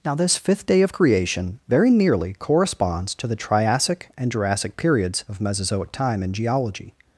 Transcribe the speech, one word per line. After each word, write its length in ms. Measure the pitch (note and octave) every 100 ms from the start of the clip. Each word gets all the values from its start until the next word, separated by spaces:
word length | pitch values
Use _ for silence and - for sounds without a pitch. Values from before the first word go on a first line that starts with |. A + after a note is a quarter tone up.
Now 120 | D#3
this 200 | D3 F3+
fifth 300 | - - G3
day 160 | - F#3+
of 140 | F#3+
creation 640 | - E3 G2+ F2+ - F2+ G2+ -
very 240 | B2 B3
nearly 420 | A#3 F#3 G2+ E2+
corresponds 800 | G2 - D#3 F#3+ - F#2 E2 G2
to 120 | - A#2
the 80 |
Triassic 760 | A2 - G#2+ A2 B2+ - F3 - -
and 140 | B2
Jurassic 460 | A2+ G2 G2+ - -
periods 480 | E3 C3+ F#2 F#2 -
of 120 | F#2+
Mesozoic 500 | G2+ G2 F#2+ G2+ F#2
Time 320 | - C3 G#2
in 100 | F#2
Geology. 600 | F#2+ A2+ C3+ A#2 F#2 G#2+ _ _